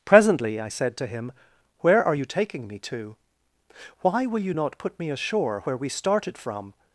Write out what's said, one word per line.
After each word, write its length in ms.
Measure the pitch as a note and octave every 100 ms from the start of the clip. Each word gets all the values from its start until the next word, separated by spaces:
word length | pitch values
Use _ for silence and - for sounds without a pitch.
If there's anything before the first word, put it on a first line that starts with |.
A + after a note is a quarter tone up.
Presently 540 | - G#3 A3 D#3+ A2+ A2
I 100 | A2
said 280 | - B2+ -
to 100 | B2+
him," 240 | A#2 A#2+ - _ _ _ _
Where 240 | E3 G#3+
are 120 | -
you 120 | D3
taking 420 | C3+ F#3 G#3 D3+ A2
me 120 | G#2
to? 360 | - A#2+ G#2+ G#2+ _ _ _ _ _ - - _
Why 240 | F#3 G#3+
will 140 | B3+ A3
you 140 | F#3+
not 260 | D#3 D3 -
put 200 | - -
me 120 | E3
ashore 520 | C3+ - A3 C3+ G2+
where 120 | C#3+ B2+
we 120 | C3+
started 500 | - F#3+ G#3 - -
from 360 | B2 G#2 G2 _ _